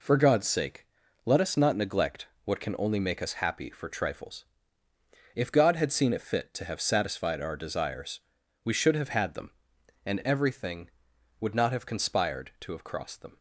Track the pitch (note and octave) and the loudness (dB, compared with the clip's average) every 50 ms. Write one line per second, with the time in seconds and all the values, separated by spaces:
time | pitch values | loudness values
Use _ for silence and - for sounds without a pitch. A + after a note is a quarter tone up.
0 | - - C#3+ C#3 D3+ C#3 B2 G#2 - - - - D2+ C#2 _ - _ _ _ _ | 4 4 4 6 8 6 6 4 2 -2 -2 -2 -2 -2 _ -12 _ _ _ _
1 | _ _ _ _ _ A2+ C3 D#3+ F#3+ - - D3+ C#3+ D3 A2 G2+ G#2 G2 G2 F#2+ | _ _ _ _ _ 4 4 4 4 2 4 4 4 4 4 2 -2 0 2 2
2 | E2+ - - - - _ _ _ _ - G2 - - - G2 - G#2 G#2+ G#2+ G2+ | 2 2 -2 -12 -20 _ _ _ _ -4 -4 -2 -2 -6 -4 -2 0 0 2 2
3 | F#2+ F#2 F2 - F2 - - - F2 E2+ - - C2+ A#1+ - - - E2 - - | 0 0 -2 -2 -4 -6 -4 -2 -2 -2 -2 -4 -12 -12 -10 -12 -12 -10 -4 -2
4 | F2 D2+ - - - - - - - _ _ _ _ _ _ _ _ _ _ _ | -2 -2 -2 -6 -12 -14 -14 -18 -18 _ _ _ _ _ _ _ _ _ _ _
5 | _ _ _ - - - _ A#2 B2 - - D3 D3+ E3+ E3+ D#3+ D#3+ C#3 - - | _ _ _ -20 -20 -10 _ -4 -4 2 4 6 6 6 6 4 0 -2 2 2
6 | C#3+ B2 A#2 - - - - F2 - _ _ - F#2+ E2 F2+ - - - A2+ G#2 | 2 2 2 -2 -2 -4 -4 -4 -4 _ _ -12 -8 -8 -6 -4 -2 0 0 0
7 | G#2 - - - - E2 E2 D2 D2 D#2+ D#2 D2+ E2 D#2 - E2+ D#2 C#2+ C2 C2 | 0 0 -4 -4 -2 -2 -2 -2 -4 -6 -6 -6 -8 -6 -2 -2 -2 -2 -4 -8
8 | C#2 - - - _ _ _ _ _ _ _ _ _ A2+ A2 - - D#3+ D3+ D3+ | -10 -12 -14 -14 _ _ _ _ _ _ _ _ _ -4 -2 4 4 4 4 4
9 | C#3+ - - A2+ G2+ F2 D2 - - - _ _ _ _ _ _ _ - _ _ | -2 -2 0 0 0 0 -4 -10 -12 -12 _ _ _ _ _ _ _ -20 _ _
10 | _ G2 G2+ G2 - B2+ C#3+ C#3 C#3+ C3+ B2+ - - F2+ F2 F2 E2+ - _ _ | _ -4 -4 -2 0 -2 0 2 2 0 0 -2 -8 -8 -8 -8 -12 -18 _ _
11 | _ _ _ _ _ _ _ _ A2+ G#2+ G#2 A#2 A#2 A#2 B2+ A#2+ - - A#2 G#2 | _ _ _ _ _ _ _ _ -6 -2 2 2 2 2 0 -4 -4 -6 -6 -4
12 | - - - G2+ F2+ D#2+ C2+ C2+ C2 - _ _ - - E2+ D#2 - - - D2 | -4 -2 0 0 0 0 -2 -6 -10 -12 _ _ -10 -10 -10 -10 -8 -8 -8 -8
13 | C#2 - - - - - - _ | -8 -8 -14 -16 -16 -18 -18 _